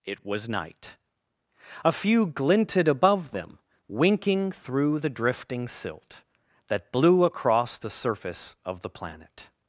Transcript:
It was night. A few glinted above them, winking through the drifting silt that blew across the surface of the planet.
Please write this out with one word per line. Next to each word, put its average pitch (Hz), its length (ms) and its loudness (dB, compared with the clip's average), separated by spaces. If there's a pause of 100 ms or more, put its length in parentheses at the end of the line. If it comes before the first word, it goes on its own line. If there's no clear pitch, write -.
It 98 220 -12
was 104 240 -4
night. 92 480 -8 (880)
A 160 80 4
few 220 340 2
glinted 170 640 2
above 170 440 2
them, - 260 -8 (300)
winking 190 640 0
through 147 480 -2
the 147 100 -2
drifting 120 580 -4
silt - 540 -12 (480)
that 101 220 -4
blew 175 340 6
across 120 520 0
the 110 120 -8
surface - 720 -4
of 92 180 -8
the - 80 -8
planet. 80 600 -16 (180)